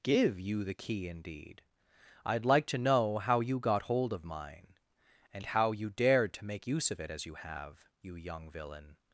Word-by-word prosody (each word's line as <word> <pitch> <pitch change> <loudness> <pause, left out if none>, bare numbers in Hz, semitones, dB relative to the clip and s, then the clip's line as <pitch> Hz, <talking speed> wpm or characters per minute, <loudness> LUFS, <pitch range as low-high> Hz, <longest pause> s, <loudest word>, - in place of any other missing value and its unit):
"Give 95 - +4
you 105 +2 -3
the 95 0 -5
key 100 -2 -6
indeed! 85 -3 -13 0.6
I'd 115 +2 -1
like 140 +3 +6
to 140 - -1
know 120 -4 +3
how 120 +3 +3
you 130 +3 -1
got 110 -5 +1
hold 125 -1 0
of 90 -6 -7
mine, 75 -3 -12 0.6
and 100 0 -10
how 110 0 +3
you 110 0 -5
dared 125 +1 +4
to - - -11
make 105 -1 -8
use 150 +4 +2
of - - -6
it 80 0 -8
as 80 -1 -7
you - - -12
have, - - -12 0.2
you 90 -2 -13
young 80 -2 -11
villain! 75 0 -13
105 Hz, 195 wpm, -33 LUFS, 85-120 Hz, 0.6 s, like